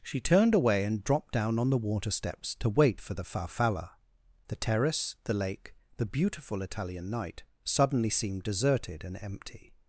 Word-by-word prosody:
She 135 Hz, -, -4 dB
turned 205 Hz, -, +6 dB
away 110 Hz, -, +4 dB
and 105 Hz, 0 st, -2 dB
dropped 140 Hz, +7 st, 0 dB
down 115 Hz, -1 st, +1 dB
on 125 Hz, +2 st, +2 dB
the 135 Hz, -, +4 dB
water 105 Hz, -2 st, -2 dB
steps -, -, -3 dB
to 115 Hz, -, -1 dB
wait 115 Hz, -, +4 dB
for -, -, -8 dB
the -, -, -8 dB
Farfalla. 115 Hz, -4 st, -2 dB, 0.5 s
The -, -, -6 dB
terrace, 130 Hz, +8 st, 0 dB
the 115 Hz, -, 0 dB
lake, 100 Hz, -1 st, -5 dB, 0.2 s
the 120 Hz, -, -1 dB
beautiful 135 Hz, -, -2 dB
Italian 90 Hz, -1 st, -7 dB
night, 115 Hz, -2 st, -6 dB, 0.2 s
suddenly 130 Hz, -5 st, +3 dB
seemed 100 Hz, -4 st, -1 dB
deserted 110 Hz, -, 0 dB
and 95 Hz, +1 st, -9 dB
empty. 100 Hz, -1 st, -12 dB
110 Hz, 170 wpm, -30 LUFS, 100-135 Hz, 0.5 s, turned